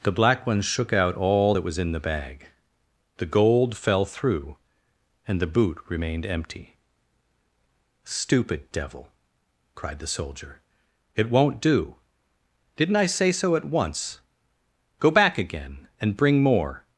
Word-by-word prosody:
The 100 - +1
Black 120 +6 +3
One 105 -4 +1
shook 120 +4 -2
out 90 -4 +2
all 100 +2 +3
that 95 -4 +1
was 85 -2 -6
in 90 -3 -2
the 80 - -4
bag; 75 -4 -7 0.7
the - - -5
gold 115 +2 +3
fell 100 -2 +1
through, 100 - -4 0.7
and 95 -4 -2
the 90 - 0
boot 90 -1 0
remained 80 -1 -5
empty. 85 -4 -8 1.3
"Stupid - - -2
Devil," - - -9 0.6
cried - - -10
the - - -12
soldier, 70 -1 -8 0.6
"it 110 +1 +1
won't 135 +4 +3
do! 155 -2 +1 0.8
Didn't 155 +8 +1
I 205 -2 +4
say 185 -1 +2
so 180 -2 +1
at 155 - -5
once? - - -3 0.8
Go - - +6
back - - +6
again, 70 -4 -8
and 105 -2 -1
bring 145 -1 +4
more." 75 - +1
100 Hz, 140 wpm, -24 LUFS, 85-130 Hz, 1.3 s, Go